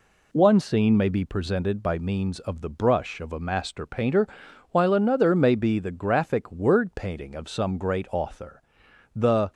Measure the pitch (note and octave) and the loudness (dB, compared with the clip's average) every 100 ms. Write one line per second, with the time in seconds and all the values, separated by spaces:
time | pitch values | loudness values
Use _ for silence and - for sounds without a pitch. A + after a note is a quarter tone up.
0 | _ _ _ D#3 G3 G#3 - A2 G#2+ G#2+ | _ _ _ 4 6 6 2 2 4 4
1 | G2 F#2+ F2+ G2+ E2+ F#2+ F2+ G#2 G#2 E2+ | 4 0 -2 -4 -2 -2 0 -2 -2 -4
2 | F2+ G2 F#2+ F2 - E2 D#2+ D2 A2+ A2 | -2 -2 -4 -4 -8 -8 -10 -2 0 0
3 | - - D#2+ D#2+ F2 F#2 - - D#2 - | -2 -12 -10 -8 -4 -4 -6 -12 -10 -4
4 | A#2+ F3+ G#3+ - - - _ F3 F3+ G3+ | 0 0 -2 -8 -20 -20 _ 0 2 2
5 | G#3+ C4 F3+ F3+ B2+ A#2+ A2+ G#2+ F#2 E2+ | 2 2 4 4 4 4 2 0 -4 -6
6 | G2 B2 E3 A#2 - E2+ G#2 G#3 A3 - | -2 -2 0 -4 -4 -2 2 2 0 -6
7 | G2+ D#2 C#2 D2 D#2+ - G2 F#2 F#2 F#2+ | -8 -8 -10 -12 -10 -4 -2 -2 -2 -2
8 | F#2+ F2+ D#2 - D2+ - _ _ _ _ | -2 -6 -6 -10 -18 -18 _ _ _ _
9 | _ A2+ A#2 A2+ G2+ | _ 0 2 2 0